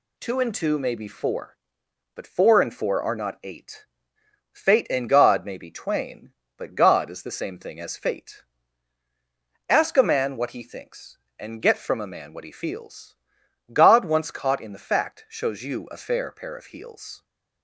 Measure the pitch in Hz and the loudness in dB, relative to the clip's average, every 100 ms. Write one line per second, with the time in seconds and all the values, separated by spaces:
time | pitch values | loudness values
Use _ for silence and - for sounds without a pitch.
0 | _ _ - 262 247 - 160 151 131 117 | _ _ -4 -2 -2 -2 -2 0 -2 -4
1 | 104 - 135 95 - _ _ _ _ _ | -8 -4 -4 -4 -8 _ _ _ _ _
2 | _ - - - 208 214 135 - 104 95 | _ -18 -8 2 6 6 4 -2 -2 0
3 | 104 113 101 - 98 82 - - _ _ | -2 -4 -6 -6 -14 -14 -18 -20 _ _
4 | _ _ _ _ _ - - 113 - 131 | _ _ _ _ _ -2 2 2 2 -4
5 | 120 139 123 98 95 95 95 - - 202 | 4 6 6 4 -2 -10 -12 -10 -6 -4
6 | 87 - 131 _ _ _ 85 92 175 113 | -6 -12 -20 _ _ _ -12 4 6 6
7 | 76 90 123 - 104 90 87 78 85 - | 0 -10 -12 -8 -8 -8 -12 -10 -12 -4
8 | 185 120 - - _ _ _ _ _ _ | -4 -4 -12 -20 _ _ _ _ _ _
9 | _ _ _ _ _ _ - 240 311 285 | _ _ _ _ _ _ 2 2 4 4
10 | 202 143 139 127 120 120 113 92 - - | 4 2 0 -4 -6 -6 -12 -14 -16 -20
11 | - _ _ - 110 113 180 - - 120 | -20 _ _ -14 -12 -2 0 0 -2 -4
12 | 101 87 73 80 80 - 165 104 57 - | -4 -12 -12 -14 -14 -8 -6 -6 -12 -20
13 | - _ _ _ _ _ _ 120 175 233 | -20 _ _ _ _ _ _ 6 8 8
14 | 190 156 156 - 139 139 107 101 - 190 | 4 -2 -2 -6 -4 -4 -6 -16 -2 -2
15 | - - - - 120 101 127 123 85 - | -2 -12 -18 -6 -6 -4 -6 -6 -8 -14
16 | - 117 73 - 85 71 - - 58 50 | -4 -4 -4 -8 -12 -12 -14 -14 -14 -16
17 | - - _ _ _ _ | -18 -18 _ _ _ _